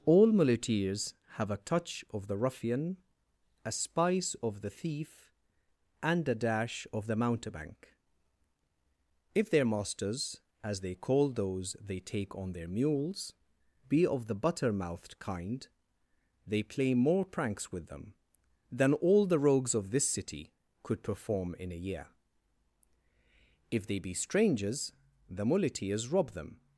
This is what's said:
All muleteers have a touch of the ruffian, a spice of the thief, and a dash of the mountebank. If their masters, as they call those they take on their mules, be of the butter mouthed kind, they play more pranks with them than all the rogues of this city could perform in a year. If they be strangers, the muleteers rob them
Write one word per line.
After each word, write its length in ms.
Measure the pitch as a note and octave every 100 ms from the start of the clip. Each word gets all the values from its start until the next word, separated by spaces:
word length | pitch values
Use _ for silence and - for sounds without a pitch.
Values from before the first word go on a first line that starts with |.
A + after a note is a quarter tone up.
All 220 | - F3 A3
muleteers 840 | G#3+ C#3+ A#2 - G#2+ F#2+ G2+ - _ _
have 180 | - G#2
a 60 | G2+
touch 460 | - F3 E3+ - -
of 160 | G#2+
the 120 | G2+ G2+
ruffian, 600 | B2+ - A#2 B2 E3 F#3+ _ _ _ _ _ _
a 80 | -
spice 640 | - - - F3 F#3 F3+ -
of 200 | A#2 G2+
the 100 | G#2
thief, 600 | - E3+ D3 D3+ - _ _ _ _ _ _ _ _
and 260 | D3+ F3 C#3
a 60 |
dash 540 | A2+ A#2 A2 A#2 - -
of 140 | A2
the 100 | G#2
mountebank. 760 | A2 A#2+ A#2 G2+ D#2 D#2 - - _ _ _ _ _ _ _ _ _ _ _ _ _ _
If 160 | G3+ G#3+
their 140 | D#3
masters, 760 | B2 G#2+ G2+ - G2+ B2 - - _ _
as 180 | G#2+ G2+
they 140 | F#2
call 340 | F2+ - C3+ C#3+
those 460 | A#2 G2 F#2 F#2 -
they 200 | G2+ F#2
take 360 | - G#2 G2
on 180 | - F#2
their 140 | F2 E2+
mules, 680 | G2 D3 C#3+ D3+ G3 - _ _ _ _ _ -
be 200 | C#3+ F3
of 180 | C3+
the 100 | A2
butter 380 | G2+ D#3+ E3+ C3
mouthed 460 | G2+ F2+ E2+ - -
kind, 480 | - F2+ F2+ C3 - _ _ _ _ _ _ _ -
they 160 | G#2+
play 320 | G#2 - C3+
more 280 | B2 C3 F#3
pranks 480 | F#3 - C3 G2 -
with 140 | F#2
them 300 | D#2 D2 G2+ - _ _ _ _ _
than 220 | B2 C3+
all 320 | D3 E3+ G#3
the 140 | G3+ D#3+
rogues 360 | C#3+ C3+ B2+
of 160 | A2+ F#2+
this 160 | B2+ -
city 460 | - - D2 E2 _ _ _
could 220 | - A2+
perform 520 | - G2+ - G2+ F2+
in 180 | E2 F2+
a 100 | E2+
year. 240 | F#2 F2 - _ _ _ _ _ _ _ _ _ _ _ _ _ _ _ _
If 160 | A2+
they 140 | F#2+ G2
be 140 | F#2
strangers, 800 | F2 - F#3 A3 A#2 G2+ C#3+ - _ _ _ _
the 160 | F#2+
muleteers 600 | G#2+ F3+ D#3 - F#2+ G#2 A#2+
rob 240 | F#3 C#3
them 300 | F#2 D2+ - _